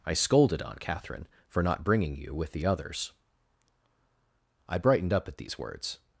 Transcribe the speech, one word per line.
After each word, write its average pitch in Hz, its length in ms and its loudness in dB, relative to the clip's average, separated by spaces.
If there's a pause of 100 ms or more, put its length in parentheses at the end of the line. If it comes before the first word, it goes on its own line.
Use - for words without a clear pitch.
"I 85 80 -2
scolded - 480 4
Aunt - 180 -10
Catherine - 480 -8 (200)
for 87 160 2
not 87 200 0
bringing 92 340 2
you 71 180 -10
with 78 160 -4
the 76 140 -4
others." - 480 -2 (1500)
I 90 100 -4
brightened 92 360 4
up 95 140 0
at - 100 -14
these - 200 -12
words. - 420 -10 (200)